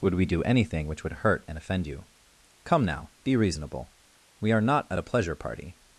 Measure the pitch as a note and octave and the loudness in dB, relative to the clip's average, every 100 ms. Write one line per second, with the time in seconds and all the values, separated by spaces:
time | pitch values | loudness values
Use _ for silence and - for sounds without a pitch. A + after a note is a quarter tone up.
0 | F#2+ F2+ F#2 E2+ F2+ B2 G#2+ D#2+ D2+ D#2 | 2 2 2 2 4 2 2 -2 -4 -6
1 | D#2 C#2+ A2 F2 - D#2+ - F#2+ D#2 C#2 | -8 -2 0 0 -2 -14 -4 -4 -2 -8
2 | - _ _ _ _ _ - E3+ G2+ D2+ | -14 _ _ _ _ _ 0 2 2 -2
3 | D#2+ _ C3+ B2+ G#2 D#2 C#2+ C2 A#1+ _ | -10 _ 0 2 2 0 -8 -10 -12 _
4 | _ _ _ _ G#2+ A2 A2 C#3+ - F#2 | _ _ _ _ 2 2 4 2 0 -4
5 | - B2 F2 D2+ B1 G#1+ D#2 - _ | 0 0 0 -4 -6 -10 -12 -18 _